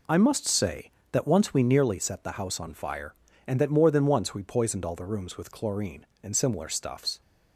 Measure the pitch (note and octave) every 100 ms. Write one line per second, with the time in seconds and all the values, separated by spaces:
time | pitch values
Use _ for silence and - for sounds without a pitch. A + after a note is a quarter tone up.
0 | - E3 A#3 C#4 - - F#2+ - - _
1 | _ C3 C#3+ F3+ G#3 C#3+ A#2+ C3+ C3 F2+
2 | - F#2 - - F#2 - E2 D2+ D2 D2
3 | C#2+ _ _ _ - B2+ C#3+ D3+ D#3+ D3
4 | C#3+ C#3 - G#2 F#2 B2 A#2 G2 E2+ E2+
5 | F2+ G#2+ F2+ - - - A2 G2+ G2+ -
6 | _ _ G2+ G#2 C3+ F#2 D#2 - - C2
7 | - - _ _ _